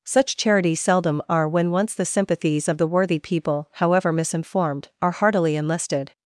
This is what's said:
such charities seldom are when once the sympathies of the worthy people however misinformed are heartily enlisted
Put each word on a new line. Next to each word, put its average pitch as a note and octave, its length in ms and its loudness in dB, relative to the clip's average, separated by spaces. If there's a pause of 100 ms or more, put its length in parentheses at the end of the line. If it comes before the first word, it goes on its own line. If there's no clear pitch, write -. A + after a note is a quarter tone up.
such - 320 0
charities F3+ 460 0
seldom E3+ 500 0
are D#3+ 200 0
when E3+ 220 0
once F#3+ 240 -2
the F#3+ 100 -2
sympathies E3 640 0
of D#3 80 0
the D#3+ 100 2
worthy F3 320 0
people D3+ 540 -2
however F3 400 2
misinformed D#3+ 760 -2 (120)
are F3 100 2
heartily F3 440 2
enlisted D3+ 580 -2 (200)